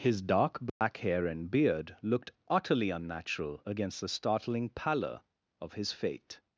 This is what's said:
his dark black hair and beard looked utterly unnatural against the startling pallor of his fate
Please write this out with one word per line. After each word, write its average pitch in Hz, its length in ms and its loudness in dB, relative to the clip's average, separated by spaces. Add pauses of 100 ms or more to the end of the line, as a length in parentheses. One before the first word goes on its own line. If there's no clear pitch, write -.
his 110 220 2
dark 98 380 4
black 117 360 -2
hair 90 300 2
and 82 240 -4
beard 104 500 2
looked 117 300 0 (180)
utterly 147 400 2
unnatural 85 760 -4
against 101 340 -4
the 98 60 -4
startling 117 640 0
pallor 120 540 -2 (380)
of 85 120 -10
his 104 180 -4
fate - 480 -6 (180)